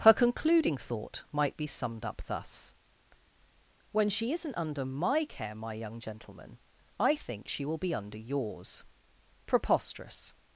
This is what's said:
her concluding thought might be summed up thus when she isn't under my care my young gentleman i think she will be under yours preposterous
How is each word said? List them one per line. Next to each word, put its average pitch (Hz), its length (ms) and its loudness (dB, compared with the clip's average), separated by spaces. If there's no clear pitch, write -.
her 220 120 12
concluding 247 640 4
thought - 540 -6
might 147 240 2
be 151 120 -4
summed 117 380 -4
up - 200 -6
thus - 480 -4
when 208 180 4
she 226 220 0
isn't 330 260 -2
under 147 260 -2
my 175 420 0
care 107 280 -6
my 110 220 -6
young 110 240 -6
gentleman 107 580 -10
i 269 160 2
think 107 320 -8
she - 180 -4
will 156 120 -2
be 175 160 -2
under 104 240 -6
yours 110 680 -4
preposterous - 880 2